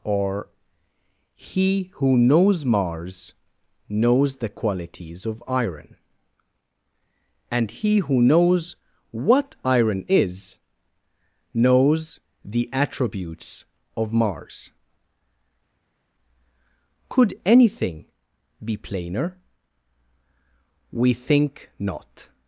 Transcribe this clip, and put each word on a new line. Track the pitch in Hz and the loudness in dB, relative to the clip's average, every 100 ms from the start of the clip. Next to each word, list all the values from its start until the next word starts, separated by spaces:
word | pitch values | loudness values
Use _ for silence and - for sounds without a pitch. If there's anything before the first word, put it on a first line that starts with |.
or, | 110 101 98 98 - _ _ _ _ _ _ _ _ | -2 -2 -2 -4 -8 _ _ _ _ _ _ _ _
"he | _ - 185 190 196 185 | _ -6 -2 0 0 -6
who | - 135 127 | -4 2 4
knows | 120 156 196 180 | 6 6 4 2
Mars | 139 104 90 82 87 92 - _ _ _ _ _ _ | 0 0 -2 -6 -10 -12 -14 _ _ _ _ _ _
knows | 104 117 123 143 135 | -2 2 2 0 -2
the | 110 | -8
qualities | - 110 95 85 - 82 87 | -4 -4 -4 -8 -14 -14 -8
of | - 110 - | -8 -8 -6
iron, | 127 110 76 - - _ _ _ _ _ _ _ _ _ _ _ _ _ _ _ | -4 -4 -6 -18 -20 _ _ _ _ _ _ _ _ _ _ _ _ _ _ _
and | 120 117 | -4 -4
he | - 208 208 | -2 0 0
who | 135 127 | 2 2
knows | 123 160 175 180 160 - _ _ _ | 4 4 4 2 -2 -14 _ _ _
what | 113 151 262 277 - | -4 2 2 0 -6
iron | 131 127 110 98 92 | 0 2 2 -2 0
is | 185 95 92 - - _ _ _ _ _ _ _ _ _ | 0 0 -4 -10 -12 _ _ _ _ _ _ _ _ _
knows | 117 127 127 139 160 160 - _ _ | 0 4 4 4 0 -4 -14 _ _
the | - 113 120 | -6 -4 -4
attributes | 135 143 - 120 101 85 82 - - - _ _ | -2 -4 -2 -4 -4 -8 -8 -8 -10 -12 _ _
of | - 107 | -6 -2
Mars." | 113 110 76 - - - _ _ _ _ _ _ _ _ _ _ _ _ _ _ _ _ _ _ _ _ _ _ _ _ | 0 -2 -4 -12 -14 -14 _ _ _ _ _ _ _ _ _ _ _ _ _ _ _ _ _ _ _ _ _ _ _ _
Could | - 226 - 185 | 2 2 0 4
anything | 247 226 - 98 78 - _ _ _ _ _ | 6 6 2 -6 -6 -18 _ _ _ _ _
be | 110 104 | -8 -8
plainer? | - 98 87 98 175 185 _ _ _ _ _ _ _ _ _ _ _ _ _ _ _ | -6 -6 -4 -4 -6 -8 _ _ _ _ _ _ _ _ _ _ _ _ _ _ _
We | 117 127 | 0 0
think | 120 - 147 147 - - _ | 0 0 2 2 -4 -20 _
not. | 101 78 - - - _ | -6 -6 -14 -20 -20 _